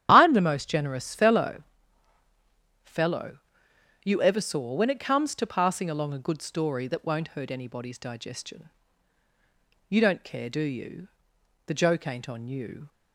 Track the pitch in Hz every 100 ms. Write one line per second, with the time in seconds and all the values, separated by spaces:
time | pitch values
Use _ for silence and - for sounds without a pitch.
0 | - 226 339 240 170 143 - 156 143 131
1 | - - 214 220 - - - _ _ _
2 | _ _ _ _ _ _ _ _ _ -
3 | 165 165 113 123 _ _ _ _ _ _
4 | 196 202 165 208 - 151 120 135 233 262
5 | - 277 294 - - - 180 - 180 151
6 | 147 139 127 156 - 165 156 127 127 -
7 | - 156 160 - 131 127 123 120 123 127
8 | 127 117 - - - - 160 _ _ _
9 | _ _ _ _ _ _ _ _ _ 202
10 | 220 175 - 123 120 147 151 123 - -
11 | 185 _ _ _ _ _ - 156 170 170
12 | 147 123 123 117 120 135 110 - 147 _
13 | _